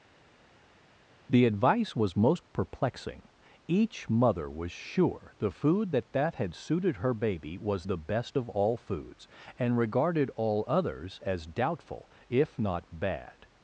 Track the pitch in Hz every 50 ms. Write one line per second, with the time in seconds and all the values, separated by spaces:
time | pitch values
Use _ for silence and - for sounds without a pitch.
0 | _ - - - - - - - - - - - - - - - - - - -
1 | - _ - - - - 123 123 123 117 104 98 110 139 196 240 220 - - 127
2 | 107 98 - 101 104 131 175 - - _ _ - 190 - - - 143 131 - -
3 | - - - - - - _ _ - - - _ _ - 165 196 226 220 - -
4 | - - 110 117 127 120 98 82 76 69 71 80 85 87 - - - - - 185
5 | 175 120 - - - - - _ 120 101 - - - 147 175 208 220 185 151 123
6 | - _ - 135 143 165 - - 110 90 78 - - - 151 180 185 190 127 92
7 | 92 127 123 107 117 110 95 80 76 76 85 98 104 104 101 95 82 95 98 82
8 | 76 - 104 113 120 - _ 135 120 120 - 101 101 110 123 120 - - 101 76
9 | 65 64 69 _ - - - - - - - - 127 120 123 120 117 110 107 123
10 | 147 175 175 156 139 117 - - 110 110 107 104 104 - 135 185 175 110 67 65
11 | 80 92 - - - 101 95 87 80 82 78 113 120 151 175 - - - - -
12 | - _ - - - _ 120 123 156 - - - 110 101 90 87 - _ 85 80
13 | 98 98 82 67 60 - - _ - - _ _